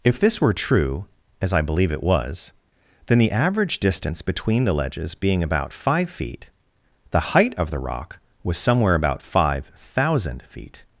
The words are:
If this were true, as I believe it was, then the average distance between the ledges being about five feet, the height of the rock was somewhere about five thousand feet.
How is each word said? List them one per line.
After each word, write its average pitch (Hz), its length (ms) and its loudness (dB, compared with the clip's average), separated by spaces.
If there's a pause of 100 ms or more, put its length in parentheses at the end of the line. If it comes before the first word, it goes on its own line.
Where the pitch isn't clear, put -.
If - 160 2
this 220 220 2
were 117 120 2
true, 80 520 0 (360)
as 95 120 0
I 82 80 2
believe 80 300 0
it 76 120 -6
was, 76 500 -2 (520)
then 120 140 4
the 113 120 4
average 185 480 -2
distance 87 440 -2
between 113 420 0
the 95 80 2
ledges 76 400 -4
being 95 300 0
about 76 280 -2
five 170 380 -2
feet, - 400 -10 (640)
the - 240 -2
height 226 200 4
of 80 140 -2
the 73 100 -4
rock 64 400 -8 (240)
was 85 140 0
somewhere 117 380 4
about 76 260 0
five 73 560 0
thousand 127 720 -4
feet. - 360 -18 (160)